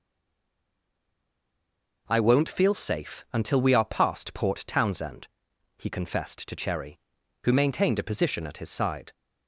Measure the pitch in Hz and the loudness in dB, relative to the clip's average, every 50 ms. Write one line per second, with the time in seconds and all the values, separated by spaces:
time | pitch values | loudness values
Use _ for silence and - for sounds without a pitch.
0 | _ _ _ _ _ _ _ _ _ _ _ _ _ _ _ _ _ _ _ _ | _ _ _ _ _ _ _ _ _ _ _ _ _ _ _ _ _ _ _ _
1 | _ _ _ _ _ _ _ _ _ _ _ _ _ _ _ _ _ _ _ _ | _ _ _ _ _ _ _ _ _ _ _ _ _ _ _ _ _ _ _ _
2 | _ - 113 117 107 113 120 139 160 - - - 185 196 202 - - - 92 78 | _ 2 2 4 6 6 6 6 4 0 0 2 2 2 2 0 -2 -2 -2 -4
3 | 76 - - - - _ - 113 107 - 143 135 123 135 127 117 110 _ - - | -4 -12 -16 -18 -14 _ -2 -2 0 2 2 4 4 6 4 4 4 _ 0 0
4 | 180 104 82 - - - - - 117 98 98 - - - - 147 117 104 92 - | 0 0 0 -6 -10 -10 -6 -2 0 0 0 -2 -6 -4 0 0 0 0 0 -2
5 | - 73 62 64 - - _ _ _ _ _ _ _ _ _ _ - 104 - 92 | -4 -6 -8 -12 -18 -20 _ _ _ _ _ _ _ _ _ _ -8 -6 -4 -4
6 | 87 - - 85 76 - - - - - - - - 98 87 80 69 73 76 _ | -6 -2 -4 -4 -4 -4 -10 -10 -10 -10 -10 -6 -4 -2 -2 -2 -4 -8 -14 _
7 | _ _ _ _ _ _ _ _ - 123 123 139 143 139 131 - 202 165 113 - | _ _ _ _ _ _ _ _ 0 2 2 2 2 0 0 0 0 0 0 0
8 | - - 107 - 175 151 - - 82 76 73 - 82 - - - 110 92 78 71 | -2 -2 0 0 0 0 0 -4 -6 -8 -8 -8 -8 -6 -4 -2 -2 -2 -2 -6
9 | - - _ _ _ _ _ _ _ | -12 -18 _ _ _ _ _ _ _